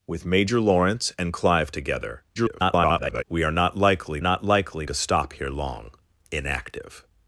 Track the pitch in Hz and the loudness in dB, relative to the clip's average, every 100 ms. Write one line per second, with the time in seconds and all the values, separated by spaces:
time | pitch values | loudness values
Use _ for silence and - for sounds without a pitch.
0 | - 82 87 92 101 120 107 90 90 117 | -6 -6 2 2 4 4 4 4 4 0
1 | - - 85 82 92 85 78 - 69 65 | -4 -4 -6 0 2 2 0 -6 -6 -6
2 | 55 57 _ - 117 - 92 90 87 82 | -6 -12 _ -2 -2 0 2 4 4 2
3 | 69 - - 82 78 82 87 95 101 95 | 0 -6 -4 0 0 2 0 4 2 2
4 | - 78 90 90 101 104 90 80 76 - | -2 -2 0 0 2 2 2 -8 -6 -6
5 | - 87 71 - 69 69 69 57 55 _ | 0 0 0 -6 -8 -4 -6 -8 -14 _
6 | _ _ _ 78 71 69 - - - - | _ _ _ -6 -4 -6 -8 -14 -14 -18
7 | _ _ | _ _